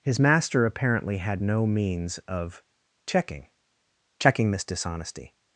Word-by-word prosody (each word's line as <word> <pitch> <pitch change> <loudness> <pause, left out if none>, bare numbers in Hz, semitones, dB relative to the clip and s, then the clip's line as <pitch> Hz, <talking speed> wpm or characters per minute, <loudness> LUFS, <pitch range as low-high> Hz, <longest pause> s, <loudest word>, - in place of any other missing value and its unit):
His 135 -3 -1
master 145 -3 +5
apparently 115 -3 0
had 100 +1 -4
no 105 +2 +1
means 95 -5 -2
of 90 -1 -7 0.4
checking 70 -3 -2 0.7
checking 110 -2 +5
this 100 -1 -2
dishonesty. 85 -3 -7
100 Hz, 120 wpm, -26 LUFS, 90-115 Hz, 0.7 s, master